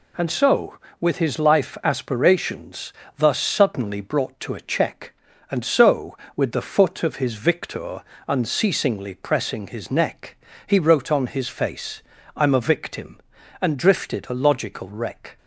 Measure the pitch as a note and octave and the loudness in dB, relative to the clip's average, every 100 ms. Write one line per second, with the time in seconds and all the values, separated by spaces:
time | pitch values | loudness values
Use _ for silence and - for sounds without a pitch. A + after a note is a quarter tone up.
0 | _ - E3+ - C#4 B2+ E2 - - _ | _ -4 -4 2 4 4 0 -14 -20 _
1 | E3+ - D#3+ B2+ D3+ D#3 - - D#3+ C3+ | -2 2 -2 4 4 4 2 -2 -2 -2
2 | - A#2+ D#3 F#3 - F2+ E2 - - - | -4 2 4 4 -2 -8 -12 -14 -14 -16
3 | - - D3+ C3 - - G3 - G#2+ G2+ | -20 2 2 2 -4 4 4 4 -4 -4
4 | G2+ D3 C3 _ - G#2+ - - E3 - | -2 -2 -2 _ -8 -8 -6 0 0 -2
5 | - _ _ _ _ C3 - - A#3 F#2+ | -20 _ _ _ _ -6 -2 2 2 0
6 | D#2+ - - - C3+ B2 - - F#3 - | -6 -16 -14 -4 -2 -2 -2 2 2 2
7 | D#3+ - B2+ G#2+ B2 E3+ - F2+ E2+ F#2 | -6 -2 -6 -2 -2 -2 -8 -10 -8 -12
8 | - - - C#3 A2+ - G#3+ D#3 C#3+ G#2 | -14 -14 -2 -2 0 0 0 0 0 -2
9 | G2 F#2 - C#3+ - A#2 G2 A#2 F#2 C#3+ | -6 -10 -2 -2 -2 -8 -8 -10 -2 0
10 | C#3 - - _ _ - - G3+ D#3 D#3 | 0 -4 -20 _ _ -20 0 2 6 4
11 | - D3 B2 C3+ B2 - A#2 - - - | 4 -2 0 -4 -6 -4 -4 -4 -12 -14
12 | _ - - - D3 C3 A#2 D#3 - - | _ -20 -20 0 2 4 2 0 -2 -10
13 | - - _ _ - - F3 C#3 F3+ F#3 | -12 -18 _ _ -20 -4 -2 4 4 4
14 | - A2 - B2+ C#3+ C3+ G#2+ - F#2+ G#2 | 0 -6 -4 2 2 2 -4 -10 -12 -6
15 | A#2 - - - | -6 -6 -20 -20